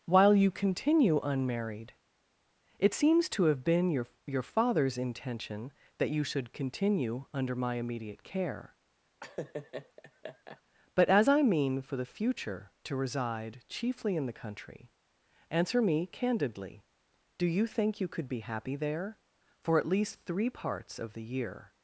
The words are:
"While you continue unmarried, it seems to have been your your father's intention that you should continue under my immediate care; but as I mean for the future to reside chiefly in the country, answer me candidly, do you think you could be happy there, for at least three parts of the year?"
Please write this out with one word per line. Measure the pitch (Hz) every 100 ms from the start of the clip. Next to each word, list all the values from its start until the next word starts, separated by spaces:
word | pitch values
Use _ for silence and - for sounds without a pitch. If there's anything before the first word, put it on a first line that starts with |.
"While | - 185 202
you | 208 196
continue | - 196 185 285 320 220 151
unmarried, | 143 135 131 120 113 107 113 _ _ _ _ _ _ _ _ _
it | 202
seems | - 294 339 330
to | -
have | 165 139
been | 143 170 180
your | 143 117 _ -
your | 131
father's | - - 247 190 135 123
intention | 127 120 127 117 - 107 127 _ _ _
that | 123
you | 151
should | 143 143 123
continue | - 135 - 196 202 117 123 139
under | 139 131 127
my | 123
immediate | 120 117 117 110 101
care; | - 190 175 98 85 _ _ _ _ _ - - 151 151 139 135 - - - _ - - - - _ _ _
but | - 180
as | 196 220
I | 285
mean | 269 160 135 131
for | 131
the | 127 127
future | - 226 247 - 95 101 _
to | -
reside | 135 131 139 120 113 110 120 _
chiefly | - 240 - 214 175
in |
the | 131
country, | - 110 101 - - - _ _ _ _ _ _
answer | 170 175 247
me | 214 156 185
candidly, | - 247 233 131 107 98 107 _ _ _ _ _ -
do |
you | 175 170 226
think | - 214 208
you | 180
could | - 131
be | 123
happy | 107 110 127 139
there, | 151 156 196 214 _ _ _ _
for | - 160
at | 139
least | 196 208 -
three | - 175 240
parts | - 147 98 - -
of | 113
the | 113
year?" | 113 127 107 87 104 _